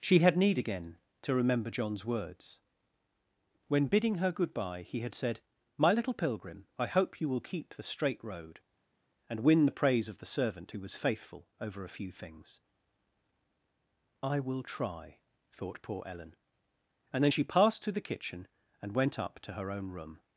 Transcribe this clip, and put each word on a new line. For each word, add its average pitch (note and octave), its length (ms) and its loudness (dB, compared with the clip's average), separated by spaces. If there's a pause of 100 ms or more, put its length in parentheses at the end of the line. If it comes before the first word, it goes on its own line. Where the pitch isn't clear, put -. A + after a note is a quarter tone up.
She F3+ 180 8
had E3+ 160 8
need F#3+ 220 4
again F2+ 400 -4 (240)
to C3+ 140 0
remember B2 340 2
John's G#2 340 -2
words. G#2+ 560 -6 (1080)
When C#3+ 180 4
bidding G#3+ 300 2
her F3+ 160 2
good E3+ 220 -2
bye, F2+ 280 -2
he A2 200 -6
had A#2+ 120 -6
said, A#2 260 -2 (380)
"My D#3+ 160 6
little A#3 220 0
pilgrim, F#2+ 500 -4 (120)
I A#2+ 100 0
hope - 340 0
you D#3 80 0
will B2+ 100 0
keep - 360 -8
the A2+ 80 -12
straight - 400 -2
road, E2 360 -10 (680)
and A2+ 120 -4
win D3+ 260 8
the C#3 80 6
praise B2+ 360 2
of G#2 120 -12
the - 60 -12
servant G#2 460 -2
who G#2 120 -10
was G2 160 -10
faithful G#2+ 500 -4 (140)
over G2+ 220 -8
a F2 60 -10
few F#2+ 220 -8
things." D#2+ 480 -16 (1600)
"I C#3 200 0
will C3 200 -4
try!" E2+ 600 -6 (320)
thought - 280 -8
poor F#2+ 240 -8
Ellen; E2+ 300 -12 (800)
and C3+ 100 2
then C#3+ 80 6
she C#3+ 160 2
passed G#3 380 4
to G#3 100 -4
the G3+ 80 -4
kitchen, - 480 -10 (320)
and G#2 160 -4
went C3+ 220 2
up - 220 -6
to G2 120 -10
her G2 180 -6
own G2 200 -6
room. D#2+ 280 -10 (180)